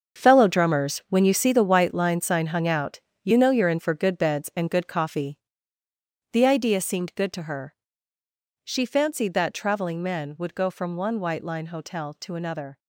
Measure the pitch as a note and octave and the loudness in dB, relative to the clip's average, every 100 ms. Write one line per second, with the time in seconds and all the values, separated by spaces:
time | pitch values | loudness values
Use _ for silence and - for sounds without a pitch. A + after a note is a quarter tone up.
0 | _ - B3+ C4+ G#3 F3+ E3+ D3 C#3+ - | _ 4 8 8 6 4 2 2 -2 -6
1 | _ F#3+ F#3+ F#3+ B3+ B3 G3 F#3 F3+ F3 | _ 2 4 4 2 2 4 4 4 0
2 | F3 E3+ - E3+ D#3+ E3+ E3 D#3+ C#3+ - | 0 0 0 -2 0 -2 0 -2 -4 -10
3 | _ _ G3 A#3 B3+ B3+ F3+ E3 - D#3 | _ _ 2 4 4 4 2 0 -2 0
4 | F#3+ F3+ D#3+ D3 - - E3+ F3+ E3+ F3 | -2 0 -2 -2 -6 -6 -2 -2 -2 -6
5 | D#3+ D#3 C#3+ D3 _ _ _ _ _ _ | -4 -4 -6 -10 _ _ _ _ _ _
6 | _ _ _ A3+ B3+ C#4 A3+ G3 - F#3 | _ _ _ 2 2 2 0 -2 -2 -4
7 | F3+ - G3 - D#3+ C#3+ C3+ _ _ _ | -6 -4 -6 -6 -10 -10 -12 _ _ _
8 | _ _ _ _ _ _ - - B3 C#4 | _ _ _ _ _ _ -8 -6 -2 0
9 | D4+ - G#3 F3+ E3+ - G3+ G3+ F3+ E3 | -2 -2 -2 -2 -2 -4 -4 -4 -4 -4
10 | F3+ F3 C#3+ D3 F3 - F#3 - F3 F3 | -6 -6 -8 -8 -10 -4 -6 -4 -8 -4
11 | G3+ A3+ F3 D#3+ E3+ E3 D#3+ E3+ - F3 | -4 -4 -4 -6 -6 -8 -8 -12 -10 -10
12 | D3+ D3+ - E3+ E3+ D#3 C#3 C#3 | -10 -12 -10 -8 -6 -8 -10 -16